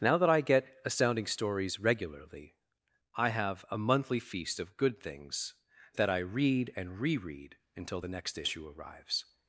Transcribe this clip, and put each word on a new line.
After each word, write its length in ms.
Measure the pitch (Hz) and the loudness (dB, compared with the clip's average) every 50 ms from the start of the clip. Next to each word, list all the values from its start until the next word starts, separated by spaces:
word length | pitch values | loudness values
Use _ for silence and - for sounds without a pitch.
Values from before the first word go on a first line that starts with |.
| 107 | 4
Now 140 | 117 151 | 4 4
that 140 | 175 180 165 | 6 6 6
I 100 | 160 156 | 4 4
get 380 | 139 - 135 131 - - - - - | 4 6 4 4 4 0 -20 -8 -6
Astounding 440 | 123 - - 131 120 120 113 104 | -6 2 2 2 4 4 0 -2
Stories 520 | - - - 113 104 101 98 95 92 - 98 | -4 -4 -2 0 0 0 0 -2 -2 -4 0
regularly, 760 | 101 113 120 110 101 80 73 71 76 80 - 76 76 78 _ _ _ _ _ _ _ _ _ _ _ _ _ | 2 2 2 2 -2 -8 -8 -14 -16 -14 -14 -16 -16 -16 _ _ _ _ _ _ _ _ _ _ _ _ _
I 160 | - 117 120 | 0 0 2
have 340 | 110 117 104 98 95 92 - - | 2 0 0 -2 -2 -6 -8 -6
a 80 | 98 | -6
monthly 420 | 107 107 117 131 139 135 - 127 117 | -2 2 4 4 4 4 0 -2 -4
feast 400 | - - - 90 80 - - - | -2 -4 -8 -6 -6 -6 -6 -6
of 160 | 87 85 _ | -6 -8 _
good 240 | - 135 135 113 - | 0 0 0 0 -2
things 540 | - 82 71 71 73 69 - - - - - _ _ _ _ - - - _ | -12 -12 -12 -12 -12 -8 -8 -8 -8 -8 -12 _ _ _ _ -20 -20 -8 _
that 160 | - 107 98 | 0 2 2
I 80 | 92 | 2
read 560 | 90 90 92 101 131 143 139 131 127 123 120 - | 0 -2 -2 0 2 4 4 4 2 0 -2 -4
and 240 | 98 92 90 92 98 | -8 -8 -8 -6 -4
reread 580 | 120 160 160 123 92 85 71 69 71 71 - _ _ _ _ | -2 0 0 -2 -2 -6 -10 -10 -14 -18 -20 _ _ _ _
until 260 | 101 87 - 98 90 | -12 -8 -6 -6 -6
the 80 | 90 | -4
next 300 | 90 92 90 - - - | -6 -8 -6 -8 -8 -8
issue 280 | 82 73 73 - 85 78 76 | -4 -4 -4 -6 -6 -10 -12
arrives. 600 | 73 78 73 73 76 78 - - - - - _ _ _ _ | -12 -14 -14 -14 -14 -18 -6 -4 -4 -4 -4 _ _ _ _